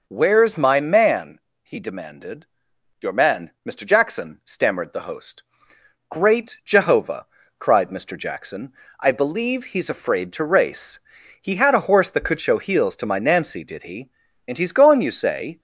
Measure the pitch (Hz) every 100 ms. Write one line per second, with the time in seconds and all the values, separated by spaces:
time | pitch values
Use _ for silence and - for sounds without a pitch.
0 | _ 98 165 214 226 - 135 139 147 208
1 | 214 110 76 76 _ _ _ 123 98 95
2 | 78 73 87 131 _ _ _ _ _ _
3 | 98 98 151 101 85 _ - - 104 214
4 | 214 - 80 78 - - 117 92 82 95
5 | 87 76 - - _ _ _ _ _ _
6 | _ 156 202 233 233 - - 202 175 120
7 | - 65 _ _ _ _ - 107 90 92
8 | - 87 85 71 - 95 131 _ - _
9 | 135 123 143 180 233 254 247 - 151 131
10 | - 101 92 - 156 180 80 - - -
11 | _ - - _ - 190 285 247 - 196
12 | 175 143 - 160 - 110 - 180 101 -
13 | 110 98 123 175 151 92 78 80 - 98
14 | 135 _ _ _ - 127 175 - 202 277
15 | 143 - 95 71 110 165